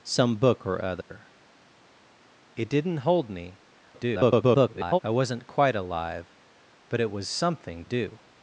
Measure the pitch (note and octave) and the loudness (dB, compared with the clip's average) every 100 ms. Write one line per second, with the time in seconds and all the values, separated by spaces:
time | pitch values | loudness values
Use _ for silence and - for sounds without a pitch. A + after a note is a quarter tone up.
0 | - - B2 G#2+ B2+ G#2+ F#2+ F#2 F#2+ F2 | -2 0 2 4 2 2 -2 -4 -4 -6
1 | - G2 - _ _ _ _ _ _ _ | -10 -18 -20 _ _ _ _ _ _ _
2 | _ _ _ _ _ - A2 C#3+ E3+ D#3+ | _ _ _ _ _ -10 -2 -2 0 -2
3 | B2+ F3+ A#2 F#2 F2 F#2 _ _ _ - | 0 0 0 -10 -12 -18 _ _ _ -6
4 | A#2+ G2+ B2 A2+ B2 A#2+ A#2+ - F2 F3+ | -4 2 4 6 6 6 4 0 -2 -2
5 | A2 A#2 B2+ A#2+ - - C#3 A2+ F#2 E2+ | 0 -2 -2 -4 -6 0 2 0 -4 -6
6 | E2 E2+ F2 _ _ _ _ _ _ A#2 | -4 -8 -12 _ _ _ _ _ _ -2
7 | A2+ G2+ F#2+ - F3 E3 - E2+ E2+ A#2+ | -2 -4 -8 -4 -2 -4 -10 -14 -6 -4
8 | G#2 A2+ - _ | -4 -8 -20 _